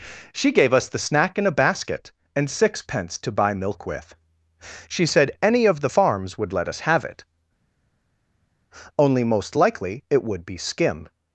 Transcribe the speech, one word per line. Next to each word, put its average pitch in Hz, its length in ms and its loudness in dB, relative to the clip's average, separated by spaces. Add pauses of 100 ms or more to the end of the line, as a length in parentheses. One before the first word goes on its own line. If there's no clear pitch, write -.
(320)
She - 180 0
gave 135 220 4
us 131 160 2
the - 80 -8
'snack' 156 400 0
in 202 80 -2
a 196 60 2
basket, 139 600 -2 (240)
and 143 140 0
sixpence 135 680 -4
to - 120 -6
buy 104 220 0
milk 98 320 -6
with. 78 300 -10 (720)
She - 180 0
said 147 380 2
any 226 240 4
of 165 140 2
the 147 100 -2
farms 104 500 0
would 95 140 -4
let 87 160 -2
us 82 180 -8
have 156 160 2
it, - 220 -14 (1700)
only 135 260 4
most 113 320 -2
likely 139 540 0
it 139 120 4
would 95 220 -6
be 92 140 -12
skim. 92 500 -4 (280)